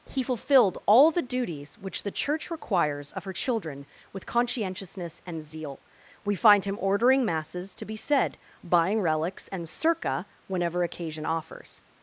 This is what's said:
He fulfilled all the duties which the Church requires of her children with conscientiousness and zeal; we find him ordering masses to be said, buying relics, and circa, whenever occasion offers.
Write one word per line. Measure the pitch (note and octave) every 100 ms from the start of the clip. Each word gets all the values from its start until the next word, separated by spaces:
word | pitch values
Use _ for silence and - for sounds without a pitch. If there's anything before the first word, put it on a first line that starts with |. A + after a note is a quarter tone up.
| -
He | C4+
fulfilled | B3 A3+ - C4+ G3+ - -
all | A3+ D#4
the | D#4+
duties | B3 B3+ A3+ D3 C#3+ -
which | F#3+ -
the | G3+
Church | - - D4+ -
requires | A3+ - F#3 D3+ C#3+ C#3+
of | F#3
her | F#3+
children | F3+ - A#3 E3 C#3 C#3+ - -
with | G3 -
conscientiousness | A#3+ A#3+ B3+ F#3+ F#3 F#3+ - E3+ - -
and | E3
zeal; | D3+ D#3 D3+ C3+ _ _ - - G3+
we |
find | G3 A3 G3+
him | G3 G3+
ordering | G3 G3+ A#3+ C4+
masses | A3+ D#3+ D3+ F3+ F#3+ -
to | F#3+
be | A3
said, | - C#4+ D#3+ - - -
buying | F3 F3 E3+ A3
relics, | F3+ D#3 E3+ - -
and | F3+ E3
circa, | - D#4+ E4 D3 C3+ F#3+ _ -
whenever | F#3 E3+ F3
occasion | E3+ - E3 D3+ D#3
offers. | D#3+ - - - - _ _